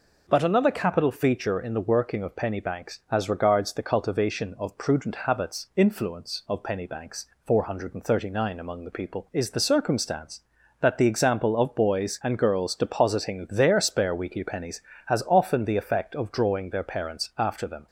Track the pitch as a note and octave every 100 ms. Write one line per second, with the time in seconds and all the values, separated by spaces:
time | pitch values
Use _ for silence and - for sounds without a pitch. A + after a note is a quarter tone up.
0 | _ _ _ C#3+ E3 G#3+ C#4 - F#3 E3+
1 | D3+ - C3+ B2 - F#2 - A2 G2 A#2
2 | A#2+ A2 F#2+ - A#2 G2+ F#2+ F2 F2 -
3 | _ A2 G2+ G2 G#2+ G#2 G2 - - A2+
4 | A2 G2 G#2+ - G2 F2 G2+ - - C#3
5 | A2+ - - A#2+ - - - - G3+ -
6 | G2 E2+ - - - G2+ - G2 F2 D#2
7 | E2+ - - _ - A2+ G2 F#2+ F#2 F#2
8 | - A2 G2+ G2+ A2 F2 E2+ F2 E2+ -
9 | F#2 F#2+ - D#3 B2 - - D4 D4 C3
10 | - D#2 D#2 - _ _ _ _ C3+ -
11 | A#2+ A2 C3+ A2+ A#2 A2+ B2 - G#2+ F#2+
12 | G2+ - B2 A#2+ A2+ F#2+ F2+ - A#2 -
13 | A2+ G#2 - F#2+ F2 G2+ C#3 G#3 - -
14 | F#2 F2 F2+ G2+ F#2 F#2 E2+ - - -
15 | - A#2 - F#3 - C3 G#2+ G#2 - G#2
16 | - D3 A2 - G#2+ G2 F#2 F#2+ - G2
17 | E2 D#2+ - - G#2+ - F2 D#2 D2